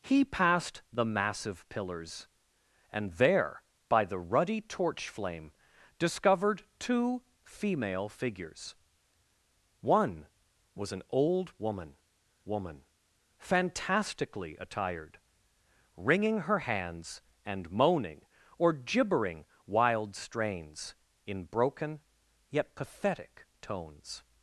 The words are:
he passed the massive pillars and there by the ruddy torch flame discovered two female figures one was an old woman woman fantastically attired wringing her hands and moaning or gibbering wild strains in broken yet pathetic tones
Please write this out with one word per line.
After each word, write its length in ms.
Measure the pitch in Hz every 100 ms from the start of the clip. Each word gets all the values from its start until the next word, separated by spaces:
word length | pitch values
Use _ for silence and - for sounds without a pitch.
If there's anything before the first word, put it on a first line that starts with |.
he 220 | - 277
passed 560 | 269 - 175 175 - - _
the 140 | 117
massive 600 | 113 104 101 101 110 92 -
pillars 580 | 113 92 85 80 - - _ _ _ _ _ _
and 220 | 107 104
there 500 | 85 131 190 78 - _ _ _
by 160 | 113
the 140 | 98 95
ruddy 420 | 87 120 170 220
torch 480 | - - 170 120 -
flame 420 | - 98 82 78 _ _ _ - _
discovered 640 | 170 - 202 190 208 202 _ _
two 440 | - 240 240 247 _ _
female 640 | - - 208 165 104 92 104
figures 680 | - 127 92 82 - - - _ _ _ _ _ _ _ _ _ _
one 460 | 113 196 165 80 73 _ _ _ _
was 200 | - 101
an 100 | 98 -
old 440 | 131 151 185 185 _
woman 380 | 110 98 78 69 _ _ _ _ -
woman 400 | 104 92 71 _ _ _ _ _ _
fantastically 1160 | - 180 180 - - 196 202 - 135 104 85 78
attired 600 | 92 - 92 85 78 - _ _ _ _ _ _ _ -
wringing 440 | 101 180 214 220
her 180 | 160 202
hands 600 | 120 104 87 85 80 - _ _
and 260 | 104 98 82
moaning 560 | 98 139 175 92 76 _ _ _ -
or 140 | 170
gibbering 760 | 156 123 240 208 160 98 80 - _ -
wild 500 | 104 120 113 107 98
strains 800 | - 120 107 92 76 76 - - _ _ -
in 180 | 98
broken 580 | 85 113 127 - 151 151 _ _ _ _ _
yet 260 | 143 - -
pathetic 680 | 139 - 202 180 - - - _
tones 640 | - 98 80 76 - - _ _